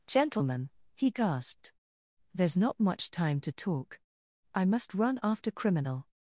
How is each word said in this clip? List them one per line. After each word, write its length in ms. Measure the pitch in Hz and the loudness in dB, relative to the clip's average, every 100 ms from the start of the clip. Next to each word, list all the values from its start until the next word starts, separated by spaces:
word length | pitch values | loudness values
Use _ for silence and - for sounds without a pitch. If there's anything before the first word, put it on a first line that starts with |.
"Gentlemen," 640 | - 262 294 214 135 127 135 - - | 2 2 2 0 0 -2 -6 -12 -20
he 140 | - 262 | -2 -2
gasped, 640 | 226 214 131 127 - - _ _ _ _ _ _ | 2 0 0 -4 -10 -18 _ _ _ _ _ _
"there's 220 | 185 175 | 0 2
not 240 | 180 240 - | 4 2 2
much 300 | 202 - - | 0 0 -4
time 300 | - 160 143 | 0 0 0
to 100 | 151 | -4
talk. 480 | - 202 147 - - _ _ _ _ _ | -6 -4 -4 -6 -16 _ _ _ _ _
I 120 | 190 | 0
must 280 | 185 233 - | 2 2 -2
run 260 | 190 233 254 | 0 0 0
after 300 | 208 220 220 | -2 -2 -4
criminal. 560 | - 214 165 135 131 - _ | -2 0 0 0 -6 -10 _